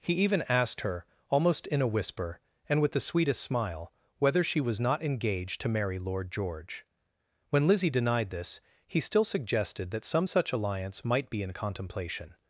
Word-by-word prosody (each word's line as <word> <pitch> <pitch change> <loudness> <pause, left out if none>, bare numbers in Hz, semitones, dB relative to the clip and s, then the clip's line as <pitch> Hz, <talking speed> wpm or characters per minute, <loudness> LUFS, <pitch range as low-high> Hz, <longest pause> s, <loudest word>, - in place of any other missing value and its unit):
He 175 - 0
even 195 -1 +2
asked 125 -2 +2
her, 90 -2 -5 0.2
almost 160 +3 +3
in 145 -2 0
a 130 - +3
whisper, 95 -6 -2 0.3
and 150 0 +2
with 150 - +2
the - - +1
sweetest 165 -5 +4
smile, 95 - -1 0.3
whether 145 +6 +3
she 160 - +1
was 120 -6 0
not 125 +6 0
engaged 105 -10 -2
to 130 - -1
marry 100 -4 -2
Lord 95 0 -5
George. 90 -5 -7 0.6
When 145 0 +3
Lizzie 190 -3 +5
denied 120 -5 +1
this, 85 -1 -2 0.2
he 165 - -1
still 215 +1 +4
suggested 105 - -1
that 110 - -4
some 165 +4 +3
such 180 -2 +2
alliance 100 -5 -2
might 125 +2 0
be 105 -3 -4
in 95 -1 -6
contemplation. 95 -2 -7
115 Hz, 180 wpm, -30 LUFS, 95-145 Hz, 0.6 s, Lizzie